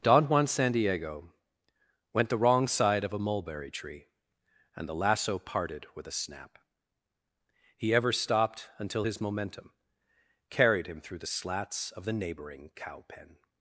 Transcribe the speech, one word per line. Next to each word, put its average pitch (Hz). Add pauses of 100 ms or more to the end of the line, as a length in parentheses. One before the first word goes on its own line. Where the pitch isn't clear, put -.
Don 139
Juan 147
San 127
Diego 85 (800)
went 113
the 123
wrong 127
side 104
of 98
a 104
mulberry 85
tree, 73 (680)
and 80
the 80
lasso 101
parted 80
with 73
a -
snap. 69 (1160)
He 110
ever 120
stopped -
until 107
his 104
momentum 104 (800)
carried 107
him 80
through -
the -
slats -
of 92
the 110
neighboring 73
cow 73
pen. 78 (240)